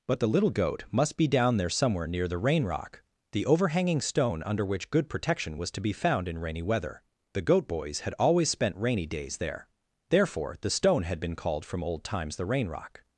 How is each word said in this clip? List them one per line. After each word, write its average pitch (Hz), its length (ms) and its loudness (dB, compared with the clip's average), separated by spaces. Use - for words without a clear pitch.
But 123 120 0
the 117 80 2
little 175 220 4
goat 92 400 0
must 139 260 2
be 160 120 2
down 123 300 4
there 87 120 2
somewhere 92 380 2
near 90 200 0
the 87 120 0
Rain 139 240 2
rock, - 400 -4
the 104 120 0
overhanging 165 560 4
stone 120 420 0
under 104 220 0
which 95 240 -2
good 156 200 0
protection 87 500 -4
was 85 140 -6
to - 100 -8
be 104 120 -2
found 110 360 0
in 82 100 -6
rainy 82 220 -4
weather; 90 420 -4
the 98 80 -2
goat 160 260 2
boys 73 340 -6
had - 160 -4
always 160 320 4
spent - 280 -2
rainy 107 280 0
days 76 320 -8
there, 78 300 -6
therefore 160 520 0
the 104 80 0
stone 165 340 2
had 85 160 -4
been 85 160 -2
called 78 300 -2
from 90 180 -6
old 82 220 -4
times 78 320 -6
the 90 80 -4
Rain 117 240 -2
rock. - 340 -10